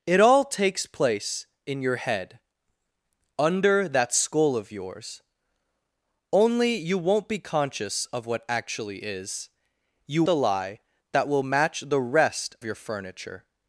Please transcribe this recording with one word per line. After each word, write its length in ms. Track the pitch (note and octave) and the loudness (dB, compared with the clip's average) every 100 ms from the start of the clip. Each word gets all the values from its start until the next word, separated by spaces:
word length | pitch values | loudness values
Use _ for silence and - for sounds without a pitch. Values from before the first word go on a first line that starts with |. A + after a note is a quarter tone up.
It 140 | - F#3 | 2 6
all 260 | A3 C4+ | 8 6
takes 400 | C#4 - G3 F#3+ | 4 0 -2 -2
place 600 | - - C3+ G#2 - - - _ | -10 0 0 0 -4 -10 -12 _
in 160 | - C#3 | -10 -4
your 160 | C3 B2 | -2 -2
head, 420 | - G#2 F#2 - _ _ _ _ _ _ _ _ _ - | -2 -4 -6 -16 _ _ _ _ _ _ _ _ _ 0
under 500 | D#3 F#3+ G3 G3 F#3 | 0 4 4 4 2
that 260 | C3+ B2 | 2 2
skull 440 | - - D3+ D3+ A#2+ | 0 0 2 2 2
of 140 | G2+ | -4
yours. 500 | G#2 F#2 G2 - - _ _ _ _ _ _ _ _ _ _ _ | -10 -10 -12 -16 -18 _ _ _ _ _ _ _ _ _ _ _
Only 420 | F#3 A3+ A#3 A#3+ | 2 4 2 0
you 220 | A3+ E3 F#3+ | 0 -2 -2
won't 300 | E3 G#3+ - | 2 0 0
be 120 | G#3+ | -8
conscious 680 | - D#3 C#3 - G2+ - - | -2 -2 -2 -4 -6 -6 -6
of 180 | B2+ | -8
what 180 | A#2 A#2 - | -4 -6 -2
actually 540 | A#2 - - G#2 G2 | -4 -4 -8 -8 -8
is: 460 | G#2+ F#2+ F#2+ - - _ _ _ _ _ - | -8 -8 -8 -12 -12 _ _ _ _ _ -4
you 160 | D3+ | 0
the 120 | E3 D#3+ | 2 2
lie 440 | A#2 F#2+ F#2+ G#2 _ _ _ | 2 0 -4 -12 _ _ _
that 160 | C#3+ C3+ | -2 2
will 160 | C#3 | 0
match 380 | C3+ C#3 D#3+ - C#3+ | 0 0 0 -2 -2
the 160 | C#3+ | -2
rest 540 | A#2+ D#3 C3+ - - - | 2 2 2 0 -12 -12
your 100 | A2+ | -12
furniture." 720 | G2+ - G#2+ F#2+ - - F#2 _ _ | -10 -8 -8 -8 -14 -14 -16 _ _